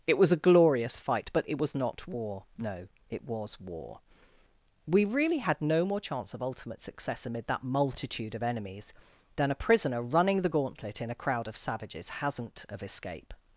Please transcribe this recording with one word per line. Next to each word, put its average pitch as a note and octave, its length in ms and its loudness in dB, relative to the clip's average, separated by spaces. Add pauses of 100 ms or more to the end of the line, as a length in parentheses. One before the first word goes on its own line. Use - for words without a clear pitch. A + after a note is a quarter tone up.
It D3+ 100 4
was E3+ 140 8
a F3 60 4
glorious D#3 600 6
fight, A#2 340 -2
but D#3+ 140 2
it D3+ 100 -2
was C#3+ 180 -2
not C3 320 -4
war; A2 360 -6 (140)
no, G2 300 -8 (220)
it - 160 -8
was A2 340 -6
war. D#2+ 400 -10 (880)
We F#3+ 180 6
really C#4+ 340 0
had F#3+ 220 0
no D#3+ 240 2
more G3+ 140 -4
chance B2+ 340 -6
of A#2 80 -8
ultimate B2 400 -6
success - 440 -2
amid A#2 220 -6
that - 160 -4
multitude B2+ 720 -2
of A2 80 -6
enemies A2 520 -4 (420)
than C#3+ 160 2
a C#3 40 0
prisoner C#3 460 4
running F3 400 2
the F3 80 0
gauntlet C3+ 540 -2
in A#2 80 -4
a B2 60 -4
crowd A#2+ 320 -2
of A2 100 -6
savages - 520 -6
hasn't - 600 -6
of G2 120 -10
escape. - 520 -4 (220)